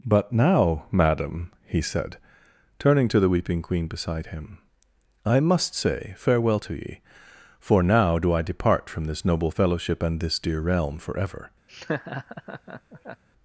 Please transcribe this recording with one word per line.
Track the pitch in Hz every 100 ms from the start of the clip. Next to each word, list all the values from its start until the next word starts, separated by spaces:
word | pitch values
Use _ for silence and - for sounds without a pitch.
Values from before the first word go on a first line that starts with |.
But | 123 104 -
now, | 113 147 175 90 76 -
madam,' | 95 80 78 73 82 85 _
he | _ 87
said, | - - - - _ _ _ _ _ _
turning | 143 143 120
to | 110
the | 92
weeping | 90 - 85
queen | - 90 82
beside | 82 - 80 -
him, | 80 80 - _ _ _ _ _ _
'I | 104 127
must | 160 180 -
say | - 95 64 - 95
farewell | - 120 117 107
to | -
ye, | 78 - - _ - - - - _
for | - 104
now | 87 113 92 85
do | 87
I | 82
depart | 82 87 117 90 -
from | -
this | 78 78
noble | 92 82 80
fellowship | - 92 87 - 82
and | 85 82
this | 85 -
dear | 85 78
realm | 82 90 73 78
for | - -
ever. | 95 - - _ _ - - 151 - 139 - - - 139 - - _ 190 311 - _ _